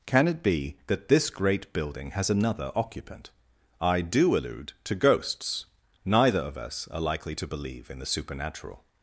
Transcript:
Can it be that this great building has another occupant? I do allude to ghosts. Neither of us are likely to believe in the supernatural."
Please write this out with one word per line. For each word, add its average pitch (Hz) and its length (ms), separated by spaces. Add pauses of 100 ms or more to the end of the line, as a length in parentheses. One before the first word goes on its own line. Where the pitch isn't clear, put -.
Can 131 220
it 160 160
be 73 340 (100)
that - 200
this 156 220
great 98 440
building 71 380
has 95 180
another 101 460
occupant? - 540 (500)
I 90 220
do 120 340
allude 64 380 (120)
to 107 100
ghosts. - 720 (380)
Neither 107 360
of 71 160
us - 340
are 82 100
likely 78 340
to 82 120
believe 67 440
in 65 80
the 67 80
supernatural." 69 760 (180)